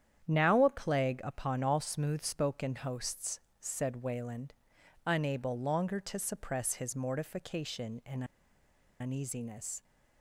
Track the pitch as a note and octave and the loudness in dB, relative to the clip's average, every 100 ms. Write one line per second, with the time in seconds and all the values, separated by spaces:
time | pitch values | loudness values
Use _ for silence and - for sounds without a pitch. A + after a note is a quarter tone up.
0 | _ _ - D#3 D#3+ A3 C4+ - - C#3+ | _ _ 2 4 8 8 6 4 2 4
1 | C3 B2+ - - C3+ B2+ C3 D3+ - - | 4 0 -6 -2 0 2 4 2 0 -2
2 | D3 D3+ - - C#3+ - C3+ B2+ C3+ B2+ | 0 0 -4 0 0 0 -4 -2 -4 -4
3 | - - - - _ _ - - C3+ B2 | -4 -4 -6 -8 _ _ -8 -2 -2 0
4 | B2+ B2 A#2+ A#2 C3+ - _ _ - - | -2 -2 -4 -6 -8 -14 _ _ -20 -6
5 | - E3 D3 C3+ B2+ A#2+ C3 D#3+ F#3 G3+ | 0 2 2 0 0 0 2 2 2 -2
6 | - G3+ - G3+ - C3 B2+ - B2+ C3+ | -4 -4 -4 -6 -2 -2 -2 -2 -4 -2
7 | B2+ C3 D#3 F3+ - E3+ D3 - A2+ A#2 | -2 -2 -4 -6 -6 -6 -4 -6 -6 -6
8 | - C3 B2+ _ _ _ _ _ _ _ | -6 -6 -6 _ _ _ _ _ _ _
9 | B2+ C3+ C3+ B2+ A#2 A#2 - - _ _ | -4 -4 -4 -6 -6 -8 -8 -10 _ _
10 | _ _ | _ _